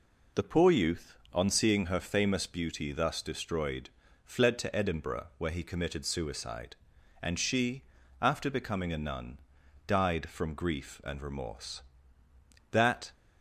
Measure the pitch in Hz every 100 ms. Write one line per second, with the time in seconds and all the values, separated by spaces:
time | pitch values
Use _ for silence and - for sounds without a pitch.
0 | _ _ _ - - 156 185 151 80 85
1 | - - - - 95 - 113 101 87 90
2 | - 101 101 95 - 90 82 - 76 71
3 | 82 - - 73 - 82 73 65 - _
4 | _ _ - - 120 117 - 104 98 80
5 | 71 60 - _ 82 87 80 87 85 78
6 | 69 - 76 67 62 57 62 - - -
7 | - - 85 87 - 127 123 135 - -
8 | - - 123 143 143 127 - 98 87 80
9 | 76 65 60 62 - - - - - 98
10 | 92 82 - - 82 76 87 71 - -
11 | - 71 71 69 60 53 - - - -
12 | - - _ - _ - _ 110 117 -
13 | - - _ _